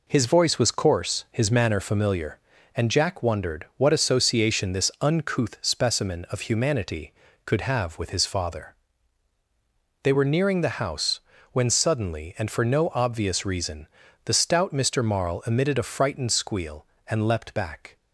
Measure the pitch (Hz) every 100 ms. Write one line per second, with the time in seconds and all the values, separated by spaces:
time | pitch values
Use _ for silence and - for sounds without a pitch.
0 | _ 147 120 170 170 - 117 - 156 107
1 | - - - - 104 120 117 101 - 104
2 | 104 92 76 - _ _ _ - 117 143
3 | 165 - 117 107 90 78 - _ 139 151
4 | - 127 - 120 110 - 95 95 - -
5 | 143 165 - - 113 - - - 123 -
6 | 101 87 87 104 - 110 131 139 92 82
7 | - _ - _ - 110 - 131 87 -
8 | 87 95 - 101 87 80 - _ _ _
9 | _ _ _ _ _ _ _ _ _ _
10 | 139 139 139 156 196 185 147 - 104 76
11 | - - _ - - 127 123 - 170 147
12 | 95 78 78 - 107 - 117 143 - 123
13 | 123 113 98 87 98 90 82 76 73 _
14 | - _ - 110 - 170 190 139 127 -
15 | 113 101 87 90 - 117 139 123 95 -
16 | 135 147 120 - - 104 78 73 _ _
17 | - 110 107 113 - - 87 78 - _
18 | _